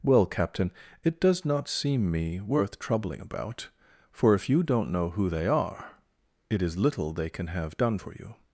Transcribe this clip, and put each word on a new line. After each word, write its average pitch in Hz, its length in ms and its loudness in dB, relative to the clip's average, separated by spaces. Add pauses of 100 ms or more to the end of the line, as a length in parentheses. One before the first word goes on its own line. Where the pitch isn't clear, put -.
"Well, 127 220 6
Captain, 90 460 -2 (320)
it 165 180 0
does 185 240 2
not 143 240 -2
seem 131 400 0
me 82 300 -2
worth 101 400 -2
troubling 110 440 -4
about, - 480 -8 (440)
for 107 240 6
if - 120 -4
you 151 140 4
don't 117 300 0
know 85 180 0
who 95 180 0
they 82 200 0
are, 113 440 -2 (580)
it 101 120 0
is 85 160 0
little 95 340 0
they 80 180 -4
can 87 180 -6
have 82 300 -6
done 117 200 0
for 87 180 -8
you." - 220 -16 (180)